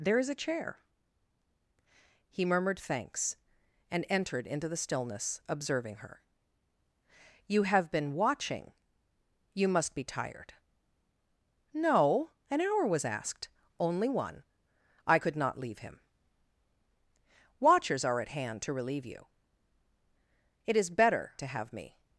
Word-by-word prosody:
'There 205 +9 +4
is 260 +2 0
a 285 - -5
chair.' 320 0 -4 1.5
He 185 - -3
murmured 180 +1 +2
thanks - - -3 0.5
and 175 -1 -1
entered 185 -11 0
into 145 +4 -4
the 165 0 -3
stillness, 120 -9 -3
observing 140 - -3
her. - - -17 1.2
'You 210 0 +4
have 190 -5 +3
been 145 -4 -1
watching... 220 - 0 0.8
You 195 -1 +2
must 170 -5 +2
be 140 - -5
tired.' - - -8 1.2
'No.' 305 - +4 0.2
'An 285 +3 +1
hour 405 +3 +2
was - - +1
asked, - - -4 0.3
only 175 +7 +1
one.' - - -3 0.6
'I 165 - +8
could 165 -1 -1
not 135 -2 -1
leave 120 -6 -9
him.' - - -15 1.6
'Watchers 320 - +6
are 120 -2 +2
at 115 +5 -8
hand 120 -8 -6
to 150 - -3
relieve 130 0 -4
you' 110 - -14 1.4
'It 225 - +1
is 205 -5 +4
better 225 +6 +4
to 140 - -8
have 125 -4 -7
me.' 110 - -13
170 Hz, 125 wpm, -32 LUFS, 135-215 Hz, 1.6 s, I